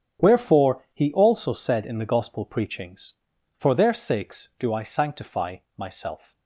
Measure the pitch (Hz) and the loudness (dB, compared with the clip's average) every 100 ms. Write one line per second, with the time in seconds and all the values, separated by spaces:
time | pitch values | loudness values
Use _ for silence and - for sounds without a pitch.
0 | _ _ 180 240 - 151 135 127 _ _ | _ _ 4 4 4 4 4 0 _ _
1 | 147 190 214 233 - 110 - 117 107 113 | -2 4 4 4 -2 -2 0 -2 -2 -8
2 | 110 117 - - 101 - 101 - 90 95 | -2 -2 -2 -8 -6 -4 -4 -8 -12 -12
3 | - _ _ _ _ _ 143 127 226 220 | -14 _ _ _ _ _ 0 4 2 0
4 | - 113 98 - - _ 123 110 107 - | -2 -2 -4 -10 -12 _ -4 -2 -2 -2
5 | 147 - 113 101 87 92 _ - 95 - | -2 -6 -8 -6 -6 -8 _ -12 -6 -4
6 | 95 151 - _ | -6 -10 -18 _